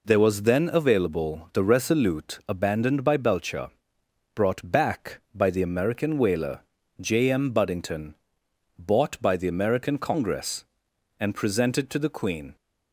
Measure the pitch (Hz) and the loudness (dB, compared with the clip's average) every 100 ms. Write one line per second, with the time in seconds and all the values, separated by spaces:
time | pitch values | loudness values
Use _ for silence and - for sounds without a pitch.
0 | - 107 110 104 104 127 170 165 143 101 | 4 6 6 4 2 4 2 2 4 2
1 | 87 82 78 78 - 110 98 127 - 165 | 2 -2 -4 -6 -4 -2 4 2 4 2
2 | 104 78 - - - 95 101 107 120 143 | 2 0 -8 -16 -10 -2 0 0 0 0
3 | 135 147 120 92 - 71 64 _ _ _ | 0 0 0 -2 -4 -8 -10 _ _ _
4 | _ _ _ - 98 90 90 135 143 92 | _ _ _ 0 0 0 -2 0 0 -4
5 | - - _ 98 98 92 90 90 101 120 | -12 -18 _ 0 0 2 -2 0 -2 -2
6 | 151 151 110 85 71 64 _ _ _ - | -4 2 2 2 -2 -8 _ _ _ -12
7 | 95 110 131 131 139 110 95 87 - 80 | -2 0 2 0 0 0 0 -2 -6 -8
8 | 76 - _ _ _ _ _ - 85 107 | -10 -18 _ _ _ _ _ -16 0 2
9 | 147 - 107 92 90 87 104 123 143 143 | 2 -2 -2 0 -2 0 0 0 -2 -4
10 | - 165 104 69 - - _ _ _ _ | -2 -2 -2 -4 -6 -12 _ _ _ _
11 | _ _ 104 - 110 101 123 127 131 151 | _ _ -6 -2 -2 0 0 -2 -4 -4
12 | 147 - 104 80 69 - _ _ _ | -4 -4 -6 -6 -12 -20 _ _ _